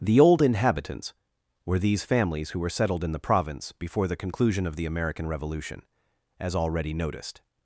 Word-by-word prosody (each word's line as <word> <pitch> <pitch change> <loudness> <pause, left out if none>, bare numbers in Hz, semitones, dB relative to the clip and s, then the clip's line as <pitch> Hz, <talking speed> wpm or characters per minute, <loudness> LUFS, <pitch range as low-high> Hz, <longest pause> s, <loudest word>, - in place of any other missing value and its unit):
The 110 +5 +5
old 170 +2 +9
Inhabitants, 125 -3 +1 0.5
were 90 +1 0
these 105 +1 +1
families 85 -12 0
who 90 - -5
were 85 0 -3
settled 90 -4 0
in 85 - -2
the 80 - -5
Province 70 0 0
before 95 +3 -3
the 90 - -3
conclusion 95 +2 0
of 80 -3 -5
the 85 0 -4
American 80 -1 -4
revolution, 75 0 -7 0.6
as 90 0 -4
already 80 -2 -1
noticed. 80 -1 -6
85 Hz, 175 wpm, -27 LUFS, 80-105 Hz, 0.6 s, old